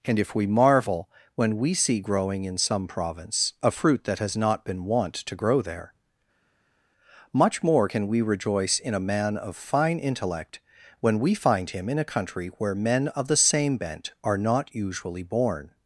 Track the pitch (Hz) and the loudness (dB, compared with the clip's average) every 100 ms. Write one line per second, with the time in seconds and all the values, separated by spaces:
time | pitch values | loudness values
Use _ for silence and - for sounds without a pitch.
0 | - 107 101 110 101 107 135 135 107 87 | 2 0 2 0 2 6 6 6 2 -4
1 | 87 - _ - 110 107 143 185 - 113 | -6 -20 _ -2 0 0 -2 0 0 0
2 | 101 98 95 98 95 92 - 104 92 - | 2 0 0 -2 -6 -4 -2 -2 -2 -4
3 | 85 82 85 - - _ 123 - 165 127 | -4 -6 -8 -4 -4 _ 0 4 2 2
4 | - 98 104 110 110 107 - 92 92 120 | 0 -2 -2 0 0 0 -4 -6 -2 -2
5 | 92 - - 90 107 135 98 82 - _ | -2 -6 -10 -2 2 2 0 -8 -12 _
6 | _ _ _ _ _ _ _ _ _ _ | _ _ _ _ _ _ _ _ _ _
7 | _ - - 127 190 - 170 151 101 110 | _ -20 -2 4 4 4 4 4 4 0
8 | 101 117 110 101 110 101 95 - 131 101 | 0 0 2 0 0 0 0 -2 -2 -2
9 | 95 104 104 104 107 - - 139 160 170 | -2 -2 -2 -4 -8 -12 -2 0 2 0
10 | 139 127 95 82 76 - _ _ - _ | -4 -4 -4 -6 -8 -18 _ _ -20 _
11 | 117 107 147 208 - 101 90 95 95 147 | 0 2 0 2 2 2 -2 -8 -4 -4
12 | 151 - 92 92 90 - 104 98 110 127 | -2 -4 -4 -6 -10 -4 -4 0 0 2
13 | 147 143 135 147 - 151 143 123 87 80 | 0 -4 0 2 2 2 0 -2 -4 -8
14 | - _ 113 101 107 127 - 117 98 90 | -14 _ -2 0 2 0 0 -6 -4 -6
15 | 92 90 90 113 123 80 73 _ | -8 -8 -4 0 0 -2 -8 _